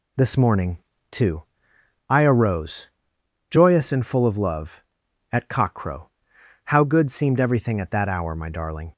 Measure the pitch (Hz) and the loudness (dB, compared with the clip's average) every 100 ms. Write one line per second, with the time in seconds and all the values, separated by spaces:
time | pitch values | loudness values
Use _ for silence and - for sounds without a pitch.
0 | _ - 127 - 123 101 90 87 _ _ | _ -2 0 4 2 2 0 -6 _ _
1 | _ - 107 78 _ _ _ _ _ _ | _ -2 -2 -2 _ _ _ _ _ _
2 | _ 135 151 123 107 85 78 - - _ | _ 2 4 4 2 -2 -6 -12 -14 _
3 | _ _ _ _ _ 156 180 175 139 135 | _ _ _ _ _ 4 4 4 2 -2
4 | 120 131 120 101 98 78 78 - _ _ | -2 0 0 0 -4 -4 -10 -16 _ _
5 | _ _ _ 120 - - 101 - - 69 | _ _ _ -6 -4 -2 -2 -4 -10 -12
6 | - _ _ _ - _ - 147 143 160 | -16 _ _ _ -20 _ 0 2 4 2
7 | 143 - 143 127 127 120 120 107 92 104 | 2 0 0 0 0 -2 -2 -6 -4 -2
8 | 101 90 85 80 80 82 80 78 80 | -2 -4 -4 -6 -8 -8 -8 -8 -12